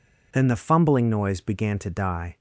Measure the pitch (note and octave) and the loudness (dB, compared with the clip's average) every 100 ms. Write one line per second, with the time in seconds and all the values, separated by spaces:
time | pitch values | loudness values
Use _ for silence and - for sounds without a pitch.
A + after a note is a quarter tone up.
0 | _ _ _ C3+ C3 A#2 - D#3+ D#3 C3+ | _ _ _ 0 2 0 2 2 4 2
1 | A#2 A2 G2 F#2+ - G2+ G#2+ G2+ G2+ F2 | 2 0 -2 -4 -6 -4 -2 -4 -6 -4
2 | F#2+ E2+ F2 - | -4 -4 -8 -12